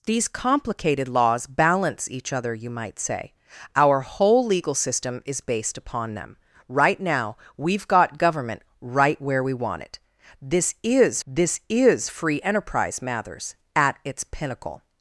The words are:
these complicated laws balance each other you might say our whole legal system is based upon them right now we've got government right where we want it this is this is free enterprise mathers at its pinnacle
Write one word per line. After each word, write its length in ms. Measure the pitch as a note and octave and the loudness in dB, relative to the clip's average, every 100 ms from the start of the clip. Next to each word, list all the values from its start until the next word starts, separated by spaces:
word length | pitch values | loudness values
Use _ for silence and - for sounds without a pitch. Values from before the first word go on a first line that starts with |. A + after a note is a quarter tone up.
these 220 | - A3+ - | 0 -2 -2
complicated 800 | - B3+ C#4+ A#3+ - E3+ C3+ C3 | -4 2 2 0 -2 0 0 0
laws 380 | B2 A#2 A#2+ | 2 4 2
balance 640 | - C3 D#3+ F#3 F3+ - - | -2 2 2 4 0 -4 -8
each 240 | B2+ - | -8 -6
other 220 | C3 A#2+ | -4 -4
you 140 | A2+ A#2 | -6 -8
might 280 | A#2 A2 - | -8 -10 -8
say 340 | - G2+ - _ _ - - | -6 -6 -8 _ _ -20 -4
our 260 | - D3 C#3 | 4 6 4
whole 440 | C3 - G3+ A#3+ | 0 2 6 6
legal 280 | A#3+ F#3 D#3+ | 4 0 0
system 480 | C#3 C3+ B2 B2+ B2 | -2 -2 -4 -6 -8
is 160 | - C3+ | -8 -8
based 360 | - A#2 A2 - | -4 -4 -4 -8
upon 380 | - B2 A2+ | -8 -6 -6
them 220 | G#2 C#2+ - _ _ - | -8 -12 -18 _ _ -4
right 320 | B2+ D#3 G3+ | 2 2 2
now 380 | F#3+ C#3 A2 - - | -2 -2 -4 -10 -20
we've 320 | - D#3 G3+ - | -4 -2 -2 2
got 300 | F#3 E3+ D3 | 4 4 2
government 460 | E3+ D#3+ A#2+ G#2+ _ _ | 0 0 -6 -8 _ _
right 420 | B2 C3 C#3 - | -4 2 2 2
where 220 | C#3 C3 | -2 0
we 100 | C3 | 0
want 300 | B2+ A2+ E2+ | -2 -2 -4
it 160 | - - _ _ - - | -8 -18 _ _ -20 -20
this 320 | C3+ F3 E3+ - | -2 0 0 -4
is 400 | A3 C4 F#3 - - | 0 4 4 2 -6
this 320 | C3+ F3 - _ | -2 0 -2 _
is 400 | A3+ B3+ C3+ - | 4 4 4 -4
free 340 | - E3 D3 | -4 -4 -2
enterprise 600 | F#3 G#3 - C3 F2+ - | -2 -2 -2 -2 -2 -4
mathers 560 | B2+ A#2 G2+ - - - _ | -6 -8 -8 -14 -14 -16 _
at 240 | D3+ C#3 - | 2 2 0
its 180 | C#3+ B2+ | -12 -12
pinnacle 600 | - - D3 B2 - - _ _ | -12 -8 -8 -8 -12 -14 _ _